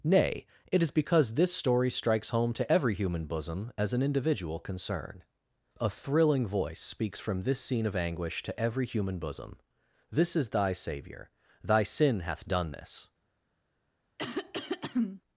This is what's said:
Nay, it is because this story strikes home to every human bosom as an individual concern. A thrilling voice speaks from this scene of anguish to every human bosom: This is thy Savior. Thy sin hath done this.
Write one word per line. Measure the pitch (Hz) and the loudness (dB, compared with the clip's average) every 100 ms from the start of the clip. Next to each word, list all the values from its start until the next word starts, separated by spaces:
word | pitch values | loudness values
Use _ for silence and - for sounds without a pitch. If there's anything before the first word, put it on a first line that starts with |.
Nay, | 151 180 78 - - _ - | 6 4 4 -2 -10 _ -2
it | 180 | 0
is | 165 | 2
because | - - 170 117 | 0 4 4 4
this | 117 180 | 2 2
story | - 131 123 127 | 2 2 4 2
strikes | - 117 110 - | 0 2 2 2
home | 117 120 | 0 0
to | 117 120 | 0 2
every | 170 135 | 2 2
human | 92 95 85 76 | 2 0 0 -2
bosom | 80 76 85 117 - | -4 -4 -6 -6 -2
as | 104 | 0
an | 123 | 2
individual | 139 135 139 139 85 82 | 2 2 0 -2 -2 -6
concern. | - 92 - 85 - 92 _ _ _ _ _ _ | -6 -6 -4 -4 -6 -14 _ _ _ _ _ _
A | 110 | -2
thrilling | - - 151 160 139 107 | -2 0 4 6 4 2
voice | 101 80 80 | 0 -2 -4
speaks | - - 107 - | -8 -4 -4 -4
from | - 92 | -2 -2
this | 104 135 | 0 -2
scene | - 120 110 | 0 0 0
of | 92 | 0
anguish | 85 85 85 - | -2 -2 -4 -4
to | - - | -6 -4
every | 117 120 127 | -2 -2 -2
human | 113 95 90 | 0 -2 -2
bosom: | 80 67 53 - _ _ _ _ _ | -4 -6 -10 -14 _ _ _ _ _
This | 110 175 170 | 0 2 0
is | 123 | 0
thy | 107 98 | 2 2
Savior. | 92 - 71 76 - - _ _ _ | 0 -4 -6 -8 -16 -16 _ _ _
Thy | 98 110 | 2 2
sin | 104 - 147 107 | 2 4 4 4
hath | 87 78 - | -2 -6 0
done | 92 82 | 0 0
this. | 71 - - - _ _ _ _ _ _ _ _ _ _ - 247 - - - - - - 254 226 190 _ | -6 -12 -14 -14 _ _ _ _ _ _ _ _ _ _ -10 -6 -6 -8 -12 -6 -6 -2 0 0 -4 _